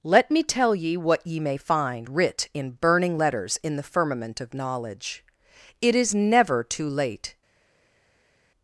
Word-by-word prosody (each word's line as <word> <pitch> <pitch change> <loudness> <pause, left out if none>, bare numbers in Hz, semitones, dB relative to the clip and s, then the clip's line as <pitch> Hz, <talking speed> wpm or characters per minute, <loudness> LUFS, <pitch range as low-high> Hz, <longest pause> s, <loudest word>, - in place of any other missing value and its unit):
Let 210 - +6
me 315 +1 +5
tell 250 -7 +2
ye 165 -3 -2
what 165 -1 +1
ye 165 -1 -5
may 140 -3 -2
find 140 -6 -2
writ 170 +7 0
in 135 -3 -6
burning 170 +5 +2
letters 155 -4 0
in 155 -2 -4
the - - -5
firmament 135 -8 -3
of 125 - -12
knowledge: 130 -6 -7 0.6
it 240 0 +4
is 240 -4 +3
never 210 - +4
too 150 +5 -5
late! 135 -7 -4
155 Hz, 155 wpm, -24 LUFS, 130-180 Hz, 0.6 s, Let